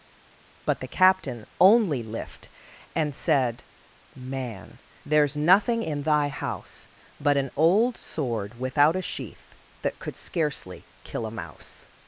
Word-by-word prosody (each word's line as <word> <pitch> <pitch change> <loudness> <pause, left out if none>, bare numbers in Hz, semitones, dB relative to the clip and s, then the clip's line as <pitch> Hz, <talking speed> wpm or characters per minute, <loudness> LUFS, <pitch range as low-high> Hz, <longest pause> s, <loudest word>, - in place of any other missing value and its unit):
But - - 0
the - - -5
Captain 185 - +2
only 190 - +5
lift 110 +1 -8 0.5
and 150 -4 0
said, 130 -7 +1 0.5
"Man, 125 - -7 0.2
there's 150 -1 +3
nothing 200 +10 +4
in 150 -7 -3
thy 150 -1 +2
house 145 - -3 0.3
but 145 -1 +2
an 135 -1 -1
old 205 - +4
sword 115 -7 -4
without 145 +6 +2
a 185 - -1
sheath 180 - -6 0.3
that - - -3
could - - -7
scarcely 150 - -1 0.2
kill 115 - -5
a 110 - -5
mouse." 115 - -3
145 Hz, 130 wpm, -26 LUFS, 125-165 Hz, 0.5 s, only